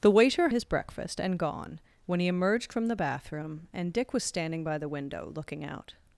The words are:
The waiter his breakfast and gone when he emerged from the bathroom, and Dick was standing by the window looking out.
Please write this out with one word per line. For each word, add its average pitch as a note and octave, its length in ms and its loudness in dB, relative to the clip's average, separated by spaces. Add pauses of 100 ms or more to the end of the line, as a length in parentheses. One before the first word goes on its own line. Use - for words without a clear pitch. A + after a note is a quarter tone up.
The G#3 100 10
waiter B3+ 380 6
his A#3 140 2
breakfast - 560 -4
and F#3 180 0
gone - 420 -6 (280)
when F3+ 120 0
he F3+ 60 2
emerged F3+ 480 2
from A3+ 140 0
the A3+ 80 0
bathroom, D#3 760 -6
and F3 220 -4
Dick A#3+ 180 -2
was B3+ 120 0
standing E3 400 -4
by D#3 160 -2
the D3+ 100 -6
window C#3+ 460 -6
looking D3+ 280 -8
out. - 300 -12 (240)